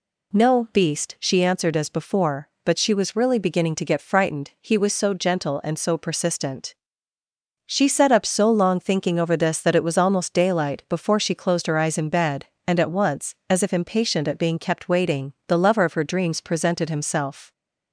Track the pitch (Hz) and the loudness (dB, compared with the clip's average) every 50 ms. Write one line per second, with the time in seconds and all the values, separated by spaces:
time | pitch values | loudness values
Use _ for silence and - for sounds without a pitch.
0 | _ _ _ _ _ _ - 196 226 254 254 247 233 - _ 202 185 156 147 - | _ _ _ _ _ _ 2 4 4 4 4 2 0 0 _ 2 2 2 0 -4
1 | - - - _ - - - 180 180 180 185 - - 165 151 160 151 - - 165 | -8 -10 -10 _ -4 0 2 2 2 2 0 0 -2 0 0 0 -4 -2 -6 -8
2 | - - - 202 180 156 139 135 147 _ _ _ _ - 170 - - - 214 196 | -6 -2 0 0 0 0 -2 -4 -10 _ _ _ _ 0 0 0 0 0 0 0
3 | 190 - - 214 247 254 254 226 190 175 - 175 165 165 156 - 165 - 156 143 | 0 -2 -2 -2 0 0 0 0 -2 -2 0 0 0 0 -2 -4 -2 -2 -2 -4
4 | - - - 190 196 - - 143 143 - _ _ _ - 220 208 196 208 - - | -2 0 2 2 2 2 -4 -8 -10 -10 _ _ _ 0 0 2 2 0 0 0
5 | 214 202 196 175 - 175 180 185 - 160 139 - - 151 156 - - 175 170 160 | -2 -2 -2 0 -2 -2 -2 -2 -2 -4 -4 -4 -4 -6 -6 -4 -2 -2 -2 -2
6 | - 170 151 - - 170 - - - 139 135 - - - - _ _ _ _ _ | -4 -6 -6 -2 -4 -4 -4 -4 -6 -8 -8 -8 -12 -16 -18 _ _ _ _ _
7 | _ _ _ _ _ _ _ _ _ _ _ _ _ - - - 269 277 - - | _ _ _ _ _ _ _ _ _ _ _ _ _ -8 0 0 2 2 4 4
8 | 285 277 254 208 - - - - 208 226 233 214 190 185 185 180 _ - 190 190 | 4 4 4 2 2 0 0 2 2 2 4 4 2 2 0 0 _ -2 -2 0
9 | - 190 170 170 170 165 170 151 165 160 160 - - 170 165 165 147 170 160 190 | 0 0 0 0 0 0 0 0 0 0 -2 0 0 2 2 2 0 2 2 2
10 | 180 190 196 185 175 - _ 175 175 190 180 165 147 143 139 - _ _ 175 165 | 2 2 2 0 -2 0 _ 2 2 2 2 0 -2 -2 -4 -8 _ _ -6 -4
11 | - - 208 214 - - 185 - - 190 175 175 - - 160 156 156 160 156 175 | 0 0 0 0 0 -2 -4 -2 0 0 0 0 0 0 0 0 0 0 -2 -2
12 | 156 156 160 175 170 151 139 139 - _ _ _ _ - 175 170 160 156 170 196 | -2 0 0 0 0 0 -2 -6 -10 _ _ _ _ 0 2 2 2 0 0 0
13 | 208 165 143 - - - - _ _ _ 190 180 202 190 - 175 175 - - 220 | 0 0 0 -4 -8 -12 -12 _ _ _ 0 0 0 0 0 -2 -2 -2 -2 -2
14 | 233 - - 170 147 156 147 - 170 165 165 165 - - 175 - - - 175 180 | -2 0 -2 -2 -2 -2 -2 -2 -2 -2 -2 -4 -4 -4 -6 -6 -2 -2 0 0
15 | 185 170 151 135 135 139 - _ _ - 175 170 180 202 226 220 180 160 - 165 | 2 0 -2 -4 -4 -8 -12 _ _ 0 0 4 4 4 4 4 0 0 0 -2
16 | 151 - 175 185 185 165 160 - _ - 175 156 - 170 170 - 170 156 160 147 | -4 -2 -2 -2 -2 -2 -2 -4 _ -4 -4 0 0 -2 0 0 -2 -4 -2 -4
17 | 147 - - 160 143 135 139 - - - _ _ _ _ _ _ _ _ | -4 -2 -4 -4 -4 -4 -8 -14 -20 -20 _ _ _ _ _ _ _ _